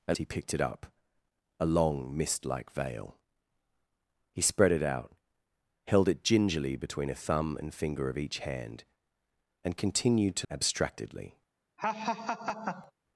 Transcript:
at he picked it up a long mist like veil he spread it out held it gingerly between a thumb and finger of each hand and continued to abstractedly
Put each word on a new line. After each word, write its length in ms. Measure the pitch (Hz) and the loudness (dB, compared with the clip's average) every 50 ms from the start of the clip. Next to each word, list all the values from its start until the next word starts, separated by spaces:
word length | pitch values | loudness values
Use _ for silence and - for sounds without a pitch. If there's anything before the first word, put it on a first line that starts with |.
| _ | _
at 100 | - 87 | 0 0
he 80 | - - | 0 0
picked 300 | - - 87 - - - | -2 -4 -6 -4 -2 0
it 60 | 73 | 0
up 260 | 73 62 57 - - - _ _ _ _ _ _ _ _ _ _ _ _ _ _ | 0 0 -2 -8 -16 -20 _ _ _ _ _ _ _ _ _ _ _ _ _ _
a 80 | 82 | 0
long 500 | 82 82 85 82 78 73 69 64 65 69 | 4 4 4 4 4 2 -2 -6 -6 -2
mist 280 | 76 78 - - - - | -2 0 0 -2 -4 -4
like 260 | 67 65 64 57 - | -4 -6 -6 -6 -8
veil 480 | - 67 69 65 60 53 50 50 - _ _ _ _ _ _ _ _ _ _ _ _ _ _ _ _ _ _ _ _ _ _ _ | -6 -4 -4 -4 -4 -8 -10 -12 -16 _ _ _ _ _ _ _ _ _ _ _ _ _ _ _ _ _ _ _ _ _ _ _
he 80 | _ 95 | _ -2
spread 320 | 87 - - - 101 90 | 0 0 6 6 6 6
it 100 | 87 76 | 6 4
out 300 | 76 73 67 62 60 - - _ _ _ _ _ _ _ _ _ _ _ _ _ _ | 2 0 0 -2 -6 -10 -20 _ _ _ _ _ _ _ _ _ _ _ _ _ _
held 220 | - 107 98 95 95 | 4 6 6 6 6
it 140 | 82 69 | 2 0
gingerly 520 | - - 113 107 104 98 80 78 69 67 67 | 2 4 6 6 6 4 2 0 -2 -2 -4
between 340 | 60 - - - - 71 69 | -4 -6 -6 -4 -4 -4 -4
a 60 | 67 | -4
thumb 420 | - - - 80 78 78 78 73 | -6 -2 0 0 0 0 0 -4
and 160 | - 76 78 | -6 -6 -8
finger 360 | - - 82 76 73 69 69 65 | -6 -4 -4 -4 -2 -2 -2 -2
of 80 | 64 | -2
each 220 | 71 73 69 - - | -4 -4 -4 -6 -8
hand 440 | - 73 67 64 60 57 57 58 - _ _ _ _ _ _ _ _ _ _ _ _ _ _ _ | -6 -6 -6 -6 -8 -10 -12 -16 -18 _ _ _ _ _ _ _ _ _ _ _ _ _ _ _
and 140 | _ 90 87 | _ -6 -4
continued 580 | - - 101 - - - 123 120 110 104 98 90 | -2 -2 -2 -2 2 2 4 4 6 4 2 0
to 100 | - - - | -2 -8 -6
abstractedly 880 | 76 67 - - - - 78 67 - - 53 52 - 50 50 50 - _ _ _ _ _ _ _ _ - - 220 214 214 214 233 220 220 - - 233 - - - 214 214 214 190 175 - - - _ _ _ _ _ | -6 -2 -2 -2 0 0 -2 -2 -2 -10 -12 -10 -10 -12 -14 -14 -16 _ _ _ _ _ _ _ _ -4 -4 -4 -4 -2 -4 -4 -4 -4 -4 -6 -6 -6 -6 -8 -6 -6 -6 -8 -8 -8 -14 -20 _ _ _ _ _